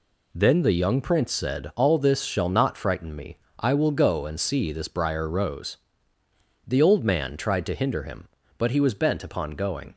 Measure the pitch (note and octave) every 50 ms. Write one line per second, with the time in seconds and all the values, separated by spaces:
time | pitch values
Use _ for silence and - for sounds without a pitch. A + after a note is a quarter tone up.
0 | _ _ _ _ _ _ _ F2 - - D3+ F3+ D#3+ A#2+ F2+ E2+ F2+ F#2+ A#2 C3+
1 | - - F3 D#3+ A#2+ - - - - C2+ C#2 D2 C#2+ D2+ - A2+ B2+ D3 E3 D3+
2 | C3+ C#3 C#3 - - - - - F2+ F2 F#2 G#2+ B2+ - - - - G2+ F#2 -
3 | D#2+ D#2+ D2+ D2 C#2+ - - _ _ _ _ - - A#2+ C#3 C#3+ D3+ D#3 D3 D3
4 | D3+ G#2+ E2+ D#2 C#2+ D2+ D#2 D#2 - - C#3 C#3 G2+ D#2 D2+ D#2+ D#2 - _ F2
5 | E2 D#2+ D#2+ D#2+ D#2+ D#2 E2 F#2+ G2+ D#2 C#2+ - - - - _ _ _ _ _
6 | _ _ _ _ _ _ _ _ _ _ _ _ _ - A#2 C3+ D3+ F3+ G#3+ F3+
7 | A#2 G#2+ F#2 D#2 C2+ C2 C#2+ D2 - G#2+ G2 F#2 D#2+ - D#2+ - C3 C#3 G#2 D#2
8 | C#2 D#2 B1 G#1 - _ _ _ _ _ _ _ A#2 A#2 B2 C#3+ C#3+ C3+ G#2 -
9 | D#3 D3+ G2+ D#2+ - - - F#2 D#2 D2+ D2+ E2 G2 G2 E2+ C#2+ C#2+ - -